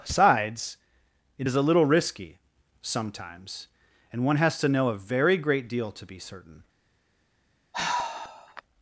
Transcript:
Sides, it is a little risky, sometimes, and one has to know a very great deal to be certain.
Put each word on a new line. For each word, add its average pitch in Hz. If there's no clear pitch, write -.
Sides, 117
it 131
is 127
a 139
little 160
risky, 139
sometimes, 101
and 120
one 147
has 160
to 151
know 135
a 107
very 127
great 139
deal 113
to -
be 92
certain. 85